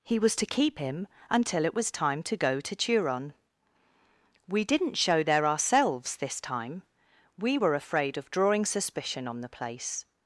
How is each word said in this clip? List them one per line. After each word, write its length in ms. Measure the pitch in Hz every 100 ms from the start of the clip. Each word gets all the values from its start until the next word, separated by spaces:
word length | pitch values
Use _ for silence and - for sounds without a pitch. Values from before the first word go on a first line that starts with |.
He 160 | - 226
was 160 | 214
to 100 | -
keep 340 | 208 - 294 -
him 300 | 135 151 202 - -
until 340 | 240 233 175
it 100 | 160
was 160 | - 226
time 320 | - 151 143
to 120 | - 208
go 240 | 135 135
to 140 | -
Turon. 600 | 202 - 226 160 127 143 - _ _ _ _ _ _ _ _ _ _ -
We 160 | 208
didn't 320 | 208 302 349 -
show 260 | - 160
there 240 | 156 151 151
ourselves 720 | 151 - 262 254 127 - -
this 240 | 139 -
time; 420 | - 123 117 180 _ _ _ _ _ -
we 200 | 226 277
were 180 | 185
afraid 420 | 143 - 160 139 139
of 140 | -
drawing 340 | 185 196 208
suspicion 600 | 208 202 - - - 143 123
on 140 | 117
the 80 | 120
place. 580 | - 120 120 - - - _